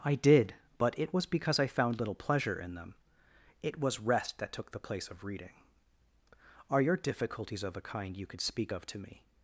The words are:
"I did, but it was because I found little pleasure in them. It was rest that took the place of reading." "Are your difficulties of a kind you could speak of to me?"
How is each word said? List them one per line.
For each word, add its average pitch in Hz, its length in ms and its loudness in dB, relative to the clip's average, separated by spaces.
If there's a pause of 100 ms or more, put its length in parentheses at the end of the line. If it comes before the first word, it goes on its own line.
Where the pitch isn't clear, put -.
"I 143 120 2
did, 135 400 8 (220)
but 120 200 2
it 156 160 -4
was 185 120 2
because 160 340 0
I 139 80 2
found 120 320 0
little 107 160 -2
pleasure 120 440 0
in 90 160 -8
them. 87 200 -14 (640)
It 160 180 -6
was 135 200 0
rest 113 400 0
that 104 120 -8
took - 200 -10
the - 80 -8
place - 300 -6
of 90 140 -14
reading." 98 300 -10 (1160)
"Are 139 120 4
your 160 160 4
difficulties 110 680 -4
of 98 140 -6
a 92 40 -8
kind 95 360 -6
you 98 80 -6
could - 160 -12
speak - 320 -4
of 90 160 -6
to - 100 -12
me?" - 280 -16 (180)